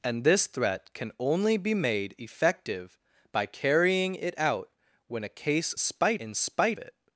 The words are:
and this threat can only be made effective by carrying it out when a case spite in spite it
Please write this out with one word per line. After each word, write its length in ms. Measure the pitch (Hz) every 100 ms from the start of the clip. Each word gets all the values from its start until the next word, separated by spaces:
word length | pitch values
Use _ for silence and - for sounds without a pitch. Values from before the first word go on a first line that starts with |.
and 200 | 123 117
this 240 | 131 190 -
threat 460 | - 113 95 -
can 180 | - 113 -
only 380 | 127 170 208 220
be 160 | 196
made 420 | 214 135 104 98 -
effective 800 | 117 - 165 - - 92 90 _ _ _ _
by 140 | 107
carrying 720 | 104 - 139 151 180 185 185
it 180 | 185 175 -
out 320 | 156 107 - _ _ _ _
when 160 | 117
a 60 | 104
case 460 | - - 151 - -
spite 440 | - - 214 220
in 160 | 113
spite 440 | 104 - - 208 214
it 160 | - _ _